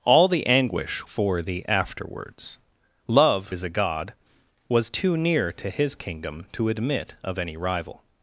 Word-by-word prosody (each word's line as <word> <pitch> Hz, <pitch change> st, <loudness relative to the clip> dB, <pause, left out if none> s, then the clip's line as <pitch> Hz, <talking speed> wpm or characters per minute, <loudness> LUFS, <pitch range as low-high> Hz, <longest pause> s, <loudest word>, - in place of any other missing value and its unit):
All 155 Hz, +9 st, +9 dB
the 175 Hz, -4 st, 0 dB
anguish 125 Hz, -7 st, +2 dB
for 95 Hz, -4 st, -1 dB
the 90 Hz, +1 st, -6 dB
afterwards. -, -, -3 dB, 0.5 s
Love, 95 Hz, 0 st, +5 dB
is 95 Hz, -1 st, -7 dB
a 90 Hz, -, -3 dB
god, 80 Hz, -4 st, -2 dB, 0.6 s
was 120 Hz, -1 st, +2 dB
too 180 Hz, +6 st, +1 dB
near 165 Hz, -1 st, +2 dB
to -, -, -7 dB
his 145 Hz, -1 st, 0 dB
kingdom 80 Hz, -2 st, -9 dB
to 110 Hz, -1 st, -1 dB
admit 115 Hz, +6 st, -2 dB
of 95 Hz, 0 st, -5 dB
any 85 Hz, -3 st, -5 dB
rival. 90 Hz, -1 st, -4 dB
100 Hz, 155 wpm, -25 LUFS, 90-135 Hz, 0.6 s, All